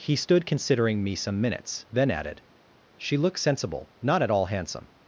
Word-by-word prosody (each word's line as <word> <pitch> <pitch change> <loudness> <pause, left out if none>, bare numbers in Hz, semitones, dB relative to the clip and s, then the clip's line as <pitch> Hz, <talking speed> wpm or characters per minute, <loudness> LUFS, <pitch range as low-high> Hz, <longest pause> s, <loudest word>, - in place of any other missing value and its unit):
He 150 - +1
stood 175 +5 +3
considering 115 -8 +2
me 100 0 -2
some 100 +3 -3
minutes; 120 0 -3
then 130 +3 +3
added, 80 - -4 0.6
"She 145 - -1
looks 180 +5 +1
sensible, 145 -3 -1
not - - +3
at - - +1
all 100 -2 +3
handsome." 95 -3 -6
115 Hz, 175 wpm, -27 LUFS, 100-145 Hz, 0.6 s, stood